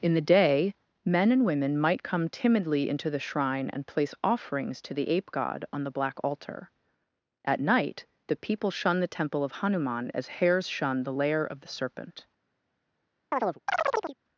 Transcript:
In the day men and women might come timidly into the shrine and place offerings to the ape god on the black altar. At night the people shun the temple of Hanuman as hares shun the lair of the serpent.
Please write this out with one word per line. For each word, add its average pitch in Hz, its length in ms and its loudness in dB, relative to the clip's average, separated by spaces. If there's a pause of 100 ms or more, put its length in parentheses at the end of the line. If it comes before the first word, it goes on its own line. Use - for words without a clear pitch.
In 165 140 4
the 160 60 4
day 165 520 6 (320)
men 180 260 4
and 254 140 4
women 147 320 2
might 156 260 2
come 170 240 0
timidly 165 640 2
into 147 200 -2
the 143 100 -2
shrine 135 520 -2
and 139 140 -8
place - 280 -2 (100)
offerings 139 580 -2
to - 120 -12
the 139 160 -2
ape 175 220 -2
god - 400 -4
on 143 120 -4
the 139 80 -4
black 135 320 -2
altar. - 480 -6 (760)
At 139 140 2
night 175 460 0 (220)
the 156 80 0
people 214 360 -2
shun 180 280 0
the 180 80 0
temple 151 360 -2
of 139 100 -2
Hanuman 135 600 -2
as - 140 -4
hares 180 400 2
shun 131 360 -2
the 135 100 -4
lair 147 340 0
of 139 160 -10
the - 60 -20
serpent. - 600 -8 (2000)